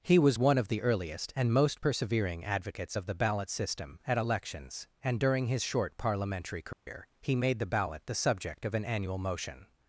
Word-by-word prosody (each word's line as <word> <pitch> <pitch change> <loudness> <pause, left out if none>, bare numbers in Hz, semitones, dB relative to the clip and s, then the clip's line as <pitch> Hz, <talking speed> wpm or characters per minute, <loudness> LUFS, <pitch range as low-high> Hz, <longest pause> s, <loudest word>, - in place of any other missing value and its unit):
He 180 - +8
was 140 -8 +7
one 135 +2 +6
of 115 -6 +1
the 110 -2 -1
earliest 90 -10 -1
and 125 -3 +2
most 140 +3 +4
persevering 110 - 0
advocates 100 +1 -3
of 100 - -3
the 100 - -3
ballot 105 0 0
system - - -4
at 125 -2 +2
elections, 110 - -3 0.2
and 125 -3 0
during 130 -1 +3
his 125 -1 0
short - - -1
Parliamentary 100 -4 -3
career - - -13
he 135 - +1
made 130 -1 +2
the 115 - -3
ballot 90 -8 0
the - - -4
subject - - 0
of 110 +1 -3
an 105 -2 0
annual 95 -5 -2
motion. 95 -3 -5
110 Hz, 195 wpm, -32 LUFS, 95-125 Hz, 0.2 s, He